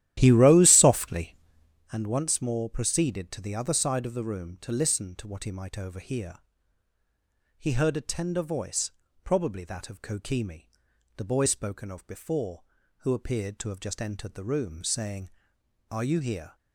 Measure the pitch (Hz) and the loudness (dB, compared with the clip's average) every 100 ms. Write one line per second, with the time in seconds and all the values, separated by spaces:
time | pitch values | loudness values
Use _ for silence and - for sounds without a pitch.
0 | _ - 131 117 131 170 175 - 147 - | _ 6 8 10 10 10 10 10 8 6
1 | - 85 82 - _ _ _ _ _ 113 | -4 -6 -6 -12 _ _ _ _ _ -8
2 | 104 127 160 - 123 117 117 - 117 - | -4 -4 -2 -2 -2 -4 -4 -2 -2 0
3 | 156 98 90 - 98 104 123 - 147 131 | 0 -4 -10 -12 -8 -6 -2 0 0 -2
4 | 123 120 113 101 85 90 - 117 156 - | -4 -6 -6 -6 -8 -12 -6 -2 0 0
5 | 95 90 104 98 110 95 95 - 95 92 | -4 -12 -12 -10 -8 -8 -10 -8 -10 -10
6 | - 127 87 - _ _ _ _ _ _ | -8 -8 -8 -14 _ _ _ _ _ _
7 | _ _ _ _ _ _ 156 123 156 151 | _ _ _ _ _ _ -2 2 2 0
8 | - - 175 175 156 151 92 - - _ | -6 -6 -2 -4 -4 -6 -4 -6 -6 _
9 | _ _ - 185 165 98 87 92 - 101 | _ _ 0 0 0 -6 -10 -10 -12 -16
10 | - 107 - 131 104 80 _ _ _ _ | -8 -8 -2 -2 -2 -10 _ _ _ _
11 | _ - 101 127 135 - 101 98 104 92 | _ -12 -2 0 0 0 -6 -8 -12 -14
12 | - 95 - 160 104 87 _ _ _ _ | -14 -16 -6 -4 -4 -10 _ _ _ _
13 | 135 123 - 120 101 104 110 95 104 - | -4 -2 -2 -4 -4 -8 -8 -6 -8 -6
14 | 110 104 98 - 98 147 104 80 - - | -6 -8 -10 -10 -4 -4 -4 -6 -6 -4
15 | 107 98 95 - _ _ _ _ _ 113 | -4 -8 -12 -16 _ _ _ _ _ -6
16 | 123 165 127 98 76 - _ | -2 -2 -2 -6 -8 -20 _